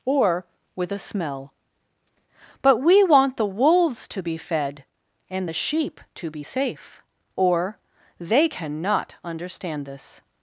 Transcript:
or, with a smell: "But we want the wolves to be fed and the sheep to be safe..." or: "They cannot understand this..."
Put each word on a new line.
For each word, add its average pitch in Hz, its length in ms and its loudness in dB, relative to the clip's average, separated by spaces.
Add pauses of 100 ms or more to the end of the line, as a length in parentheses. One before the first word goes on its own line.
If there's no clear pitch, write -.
or, 214 420 2 (280)
with 180 160 -4
a 196 60 -4
smell: 139 560 -6 (1080)
"But 269 140 6
we 349 260 6
want 269 340 4
the 220 80 0
wolves 269 640 2
to 190 160 -8
be 165 140 -4
fed 147 460 -4 (460)
and 185 180 -4
the 160 60 -6
sheep 294 460 -4 (160)
to 160 160 -8
be 151 120 -10
safe..." - 640 -6 (320)
or: 180 440 0 (400)
"They 226 300 2
cannot 170 760 -4
understand 165 640 -8
this..." - 360 -16 (200)